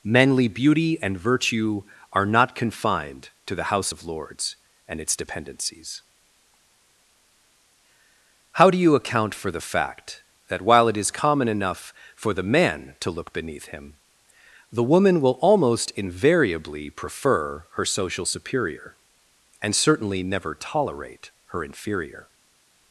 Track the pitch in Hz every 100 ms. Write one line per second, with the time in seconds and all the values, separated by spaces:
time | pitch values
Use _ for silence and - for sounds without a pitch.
0 | 101 120 135 131 120 92 139 156 165 160
1 | 98 95 98 127 - 113 110 101 - -
2 | - 95 101 113 127 - 117 - 113 87
3 | 73 65 - _ - 87 80 101 92 82
4 | 82 80 71 - - - _ _ - 80
5 | 78 - 82 - 71 - - - 80 -
6 | _ _ _ _ _ _ _ _ _ _
7 | _ _ _ _ _ _ _ _ _ _
8 | _ _ _ _ _ - 180 185 170 139
9 | - 120 107 - 101 82 - 87 69 -
10 | - - _ _ _ 90 92 120 117 104
11 | 98 - 147 147 120 104 95 85 - -
12 | - - 110 95 92 143 156 76 67 -
13 | - 82 82 87 80 71 - 78 71 73
14 | _ _ _ _ _ - _ 110 120 175
15 | 196 175 131 123 175 208 131 117 - -
16 | 98 90 139 175 117 80 78 76 73 -
17 | 76 - 135 101 73 73 - - 92 -
18 | 92 - 87 87 - 131 92 69 - _
19 | _ _ _ _ _ _ 104 101 - 151
20 | 107 95 92 95 82 73 - 156 127 71
21 | 64 60 - _ _ 90 73 - - 101
22 | 71 - - _ _ _ _ _ _